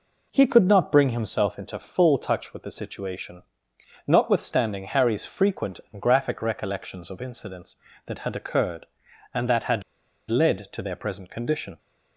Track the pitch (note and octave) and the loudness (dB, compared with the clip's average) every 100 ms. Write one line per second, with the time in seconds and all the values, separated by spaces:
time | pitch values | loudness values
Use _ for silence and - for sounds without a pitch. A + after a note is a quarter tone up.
0 | _ _ _ - C4+ A#3 F#3 G3+ - C#3+ | _ _ _ 4 6 6 6 4 6 4
1 | C#3 A#2 A2 - G2+ - G2 G#2+ - - | 4 0 -2 0 0 -2 -10 -12 -6 2
2 | E3+ C3+ - A#2 - G2 G#2 - G2+ - | 4 4 0 -2 -2 -12 -6 -6 -6 -6
3 | G2 F#2 - F2 _ _ _ _ _ - | -6 -6 -10 -14 _ _ _ _ _ -12
4 | - E3+ - - - C#3 A2+ G2 F#2+ C#3 | 2 2 4 0 0 0 0 -4 -2 2
5 | B2 G#2+ - - G#3 - G2 F2+ _ G2+ | 2 2 -4 0 0 2 -6 -6 _ -4
6 | A#2+ C3 - B2+ A2+ G#2+ G2 G2 - F#2 | 2 2 2 -4 -4 -4 -4 -6 -8 -12
7 | E2+ F#2 B2+ A#2 G2+ F#2 - - _ - | -12 -10 -8 -8 -10 -10 -12 -14 _ -20
8 | - F#2+ - G#2 - C#3+ G2+ E2+ - _ | -10 -6 -6 -6 -2 0 0 -4 -14 _
9 | _ - - A#2+ A#2+ A#2 - A#2 - _ | _ -20 -8 -4 0 0 2 -4 -4 _
10 | _ _ - A#2 D#3+ G2 G2 - G2 F2 | _ _ -2 2 2 0 -6 -8 -6 -4
11 | A2 F#2 F#2 - A#2+ D3+ - E2 _ _ | -6 -6 -10 -8 -4 -4 -6 -14 _ _
12 | _ | _